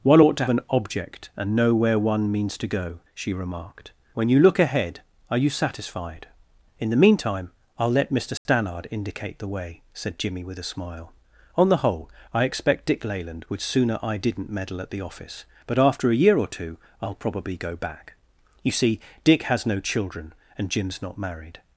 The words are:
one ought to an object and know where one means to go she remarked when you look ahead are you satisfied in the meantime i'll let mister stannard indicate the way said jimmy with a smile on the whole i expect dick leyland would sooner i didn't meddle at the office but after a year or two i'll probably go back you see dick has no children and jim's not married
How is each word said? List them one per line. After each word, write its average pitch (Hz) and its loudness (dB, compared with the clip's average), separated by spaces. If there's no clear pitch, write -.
one 151 10
ought 151 8
to 131 -2
an 120 2
object - -4
and 101 -2
know 117 4
where 113 4
one 107 0
means 104 -2
to 110 -4
go 87 -6
she - -6
remarked 90 -8
when 113 0
you 127 8
look 185 8
ahead 127 0
are 120 0
you 143 2
satisfied 85 -6
in 113 -2
the 117 2
meantime 117 4
i'll 117 0
let 135 0
mister 127 -2
stannard 95 -2
indicate 104 -8
the 104 -8
way 90 -8
said - -8
jimmy 92 -6
with 90 -10
a 90 -10
smile 85 -12
on 185 6
the 170 2
whole 85 0
i 117 2
expect - 0
dick - 0
leyland 85 -6
would 104 -4
sooner 120 0
i 110 -4
didn't 101 -2
meddle 95 -6
at - -12
the 98 -8
office - -14
but 123 0
after 131 4
a 117 4
year 190 6
or 101 0
two 85 -10
i'll 101 -6
probably 98 -6
go 85 -8
back 82 -12
you 117 0
see 113 0
dick 156 6
has 120 0
no 101 0
children 87 -6
and 98 -4
jim's 95 -4
not 92 -10
married 82 -10